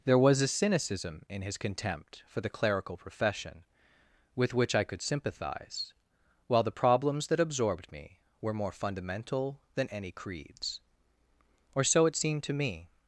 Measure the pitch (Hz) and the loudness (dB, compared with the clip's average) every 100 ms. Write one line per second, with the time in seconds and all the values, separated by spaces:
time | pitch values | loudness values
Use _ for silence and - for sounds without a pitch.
0 | - 127 135 135 139 - 208 175 - 98 | 6 8 8 6 2 2 2 2 0 -4
1 | 87 78 - 101 98 - 110 95 101 80 | -6 -10 -10 -8 -6 -4 -6 -4 -4 -4
2 | - - - - 107 - 110 98 - 87 | -10 -20 -10 -6 -6 0 0 0 -4 -12
3 | - - 110 - - 78 - _ _ _ | -14 -2 0 0 -10 -14 -20 _ _ _
4 | _ _ _ - 123 123 120 110 101 92 | _ _ _ -2 0 2 2 2 0 -6
5 | - 147 - - 76 - - - - _ | -4 -4 -4 -6 -8 -8 -10 -12 -12 _
6 | _ _ _ _ _ 120 113 - 127 123 | _ _ _ _ _ 2 2 2 4 6
7 | 143 147 - 160 165 135 110 85 - 73 | 4 -2 -2 0 0 2 0 0 -8 -16
8 | 73 _ _ _ 110 107 98 - 104 95 | -16 _ _ _ -6 -4 -4 -4 -4 -4
9 | 90 95 113 135 135 139 _ - 131 107 | -6 -8 -4 -4 -4 -8 _ -6 -6 -6
10 | 95 - 104 85 - - - - _ _ | -10 -10 -10 -10 -12 -10 -10 -10 _ _
11 | _ _ _ _ _ _ _ 135 131 170 | _ _ _ _ _ _ _ 0 4 6
12 | 165 - 156 151 - 143 139 82 85 _ | 4 2 -2 -2 -2 -2 -2 -4 -16 _